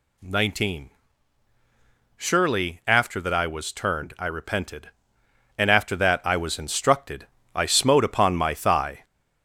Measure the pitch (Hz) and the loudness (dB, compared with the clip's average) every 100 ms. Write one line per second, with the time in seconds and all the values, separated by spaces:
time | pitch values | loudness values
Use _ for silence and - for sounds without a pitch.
0 | _ _ 95 101 107 - 104 82 67 _ | _ _ -4 0 0 0 -4 -4 -12 _
1 | _ _ _ _ _ _ _ _ _ _ | _ _ _ _ _ _ _ _ _ _
2 | _ _ - 175 175 104 87 82 - 117 | _ _ -2 2 2 0 -2 -4 2 2
3 | - - 90 87 85 78 - - 104 80 | 2 -6 -2 0 0 -4 -10 -6 -4 -4
4 | 80 - 87 82 - 104 87 76 - _ | -8 -8 -8 -8 -4 -6 -4 -12 -20 _
5 | _ _ _ _ _ - 101 104 - 92 | _ _ _ _ _ -2 4 4 2 0
6 | 95 87 87 90 82 80 76 - - 139 | 2 2 0 -2 -2 -8 -6 -2 2 2
7 | - 71 - _ _ - 87 - 131 143 | 0 -14 -14 _ _ -4 0 2 4 4
8 | 110 - 98 87 80 76 104 82 71 69 | 2 2 2 2 -2 0 2 2 0 -10
9 | _ _ _ _ | _ _ _ _